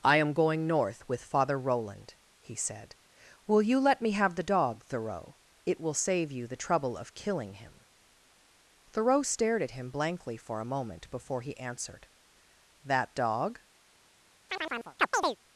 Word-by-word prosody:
"I 150 - +9
am 150 -1 +4
going 160 +1 +3
north 150 -10 +1
with 125 -1 -3
Father 140 0 +2
Roland," 120 -6 -3 0.2
he - - -15
said. - - -4 0.5
"Will 215 0 +6
you 245 +5 +4
let 275 -2 +5
me 225 -1 +2
have 200 -3 +3
the 185 +2 -4
dog, 120 - +2
Thoreau? 110 -4 -7 0.3
It - - 0
will 160 -1 -2
save 170 0 +2
you 125 -3 -7
the 130 - -9
trouble 135 - 0
of 120 - -13
killing 165 - -4
him." 115 +3 -20 1.1
Thoreau 255 +6 +4
stared 230 -4 +2
at 125 +1 -4
him 125 -1 -9
blankly 150 -4 -3
for 110 -1 -7
a 115 +4 -5
moment 135 -5 -6
before 130 0 -6
he 140 +3 -9
answered. 125 -1 -8 0.8
"That 135 -3 +1
dog? 125 - -1
140 Hz, 150 wpm, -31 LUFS, 120-185 Hz, 1.1 s, I